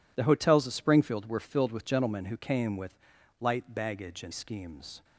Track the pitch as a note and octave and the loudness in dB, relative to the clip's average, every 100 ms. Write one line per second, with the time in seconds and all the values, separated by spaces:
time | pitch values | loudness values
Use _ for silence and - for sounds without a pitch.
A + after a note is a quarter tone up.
0 | _ - A#2 D3+ - D3+ B2+ - - D3+ | _ -2 2 4 6 4 4 -2 6 6
1 | C#3+ G#2+ G#2+ A2+ - C#3+ C3 A2+ - C3 | 6 -6 -4 -8 -4 -2 -2 -4 -2 0
2 | B2 G#2 F#2 A2+ - C3 A2+ G2 F#2 _ | 0 -4 -6 -10 -4 -2 -2 -4 -8 _
3 | _ _ _ _ A#2+ A#2+ A#2+ A2+ A2 G2+ | _ _ _ _ -2 -2 -6 -6 -6 -6
4 | F#2 F2 F2 - - G#2+ F2 C#2+ - - | -12 -12 -12 -12 -10 -10 -10 -14 -16 -20
5 | _ | _